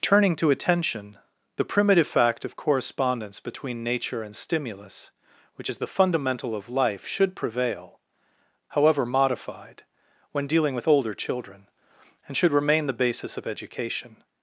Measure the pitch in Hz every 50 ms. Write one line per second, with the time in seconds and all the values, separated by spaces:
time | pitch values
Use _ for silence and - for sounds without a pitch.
0 | - - 202 208 202 190 165 - 170 151 139 135 - - 175 175 165 - - 107
1 | 101 104 104 - _ _ _ _ _ _ _ - 131 - - 202 208 202 196 175
2 | 147 - - 139 120 117 117 - - 127 - - - 156 143 131 120 - - -
3 | 135 127 127 117 110 101 101 - _ 123 - - - 131 120 117 117 117 123 123
4 | - - 131 117 110 104 104 - - - 170 160 147 120 101 98 101 - - -
5 | - - _ _ _ _ _ _ _ _ _ - 123 - 123 - 135 - - -
6 | 190 185 170 156 139 131 127 120 - 123 110 104 98 117 123 131 131 113 101 95
7 | - - - - 196 185 185 - - 120 107 123 127 123 104 87 90 - - _
8 | _ _ _ _ _ _ _ _ _ _ _ _ _ _ - 151 147 156 156 143
9 | 123 120 127 135 135 135 127 - - - 95 98 98 113 120 - _ _ _ _
10 | _ _ _ _ _ _ _ 143 143 135 151 165 156 143 131 123 - 165 151 143
11 | 120 113 101 - - - 127 123 113 98 98 98 98 _ _ _ _ _ _ _
12 | - - _ _ _ - 139 - - 165 143 143 147 147 156 160 151 143 123 113
13 | 127 123 117 - - 117 - 123 110 113 107 - 110 - - - 120 113 - -
14 | - 120 110 _ _ _ _ _